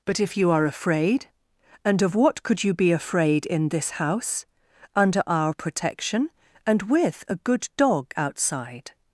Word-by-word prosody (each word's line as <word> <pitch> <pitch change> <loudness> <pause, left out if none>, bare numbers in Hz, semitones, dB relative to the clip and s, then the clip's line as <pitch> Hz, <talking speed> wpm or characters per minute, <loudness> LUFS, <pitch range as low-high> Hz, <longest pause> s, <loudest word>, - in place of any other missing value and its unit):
But 200 +2 -1
if 205 +1 -1
you 185 -4 +3
are 155 -1 +4
afraid 165 - 0 0.6
and 200 -1 +3
of 195 -1 +2
what 280 +7 +3
could 230 -1 0
you 200 -1 +2
be 180 -1 +3
afraid 155 -2 +1
in 155 -3 -1
this 160 -1 -2
house, 180 +10 -2 0.5
under 200 -1 +4
our 155 -2 0
protection, 175 - -3 0.4
and 215 -3 +2
with 300 - +1
a 200 - -4
good 250 +7 -1
dog 235 - +2
outside? 130 -4 -3
180 Hz, 160 wpm, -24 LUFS, 155-215 Hz, 0.6 s, are